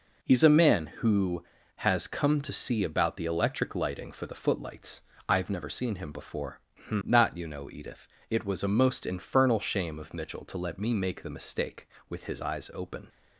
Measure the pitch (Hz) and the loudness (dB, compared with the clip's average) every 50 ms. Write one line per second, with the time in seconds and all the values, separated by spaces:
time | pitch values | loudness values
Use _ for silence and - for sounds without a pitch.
0 | _ _ _ _ _ - 131 120 160 151 151 156 170 151 117 87 80 80 - - | _ _ _ _ _ 4 6 8 8 8 8 8 8 6 6 4 0 -6 -6 0
1 | - 113 104 101 98 90 87 85 - _ _ _ _ _ _ - - 107 92 90 | 2 4 4 4 2 2 0 -4 -6 _ _ _ _ _ _ 0 2 2 2 2
2 | - - - - - 143 151 147 139 - 107 - - - 123 110 95 82 76 92 | 0 -2 -2 0 2 2 2 0 -2 -2 -2 -2 0 0 0 0 0 0 2 2
3 | 85 82 - - 85 82 82 82 98 131 - - - - - 90 80 73 69 - | 0 2 0 -2 -2 0 2 2 0 0 0 -2 -4 -2 -2 -2 -2 -2 -2 -6
4 | - - - - - - - - - 147 143 - 147 - - - - - - - | -10 -12 -10 -10 -10 -10 -10 -2 0 0 0 0 -4 -12 -12 -8 -8 -8 -8 -8
5 | _ _ - - - - 98 95 92 - 98 87 76 73 - - 127 123 104 85 | _ _ -20 -14 -2 0 0 0 0 -2 -4 -4 -4 -6 -4 -4 -4 -4 -4 -4
6 | 92 76 73 71 - - - 76 71 65 - - _ _ _ - - - 107 104 | -6 -8 -8 -10 -12 -8 -6 -6 -6 -6 -8 -14 _ _ _ -20 -8 -4 -4 -4
7 | - 71 117 120 113 - - 85 85 78 73 71 71 57 55 76 73 62 - - | 0 4 4 4 4 4 0 -8 -8 -6 -6 -8 -10 -10 -10 -10 -12 -12 -12 -14
8 | - _ _ _ _ _ 113 110 - 98 95 85 - 98 101 117 131 127 127 - | -20 _ _ _ _ _ -2 -2 0 -2 -2 0 0 0 2 4 4 2 2 0
9 | - - 95 90 - - - 135 131 127 117 104 - - - 104 87 82 78 76 | -4 -4 -6 -6 -8 0 2 4 4 4 2 0 0 -2 -2 -2 -2 -2 -6 -8
10 | 78 - - 85 80 - - - - - - 87 87 87 - - 104 117 120 101 | -10 -8 -8 -8 -8 -6 -8 -10 -10 -6 -6 -4 -4 -4 -4 -4 -2 -2 0 0
11 | 95 95 85 - - 78 73 71 - - - - 80 71 - - - _ - - | 0 -2 -4 -4 -8 -10 -8 -6 -6 -4 -2 -2 -2 -4 -4 -16 -20 _ -20 -20
12 | _ _ 87 85 - - 73 78 78 76 78 76 71 - - 85 92 - - - | _ _ -10 -8 -6 -6 -6 -4 -4 -4 -4 -4 -6 -8 -8 -8 -8 -8 -8 -12
13 | - - _ _ _ _ _ | -12 -14 _ _ _ _ _